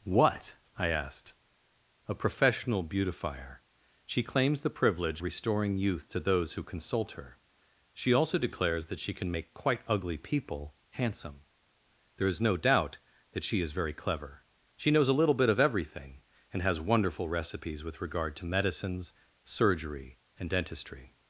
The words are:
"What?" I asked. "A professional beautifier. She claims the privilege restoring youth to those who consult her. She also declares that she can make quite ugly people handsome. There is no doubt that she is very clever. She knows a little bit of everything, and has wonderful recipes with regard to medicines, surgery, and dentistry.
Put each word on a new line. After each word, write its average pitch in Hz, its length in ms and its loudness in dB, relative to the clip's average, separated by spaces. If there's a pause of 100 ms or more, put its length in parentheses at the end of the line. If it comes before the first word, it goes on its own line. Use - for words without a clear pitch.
"What?" 107 520 2 (240)
I 90 80 2
asked. 76 460 -4 (720)
"A 104 80 -2
professional 117 680 2
beautifier. 82 800 -4 (420)
She - 200 -2
claims 135 380 0
the - 140 -4
privilege 82 460 2
restoring 101 560 0
youth 95 320 -2
to 92 100 -2
those 87 340 0
who - 80 -6
consult 101 500 -4
her. 69 260 -16 (560)
She - 180 0
also 151 260 4
declares 85 500 0
that 90 120 -6
she - 140 -6
can 92 180 -4
make 82 240 -4
quite 123 320 -2
ugly 90 320 0
people 76 560 -4 (180)
handsome. 76 500 -6 (760)
There 98 120 2
is 87 140 0
no 107 140 4
doubt 92 420 2 (360)
that 92 100 -4
she 98 180 0
is 78 120 -2
very 80 200 -2
clever. 73 500 -6 (320)
She - 160 0
knows 143 160 6
a 135 120 4
little 156 160 6
bit 123 140 4
of 104 100 4
everything, 78 640 0 (280)
and 90 120 -2
has 87 160 2
wonderful 95 480 2
recipes 80 560 -4
with 80 180 -8
regard 80 360 -2
to 90 80 -8
medicines, 92 680 -2 (300)
surgery, 76 720 0 (220)
and 85 100 -6
dentistry. 85 680 -4 (140)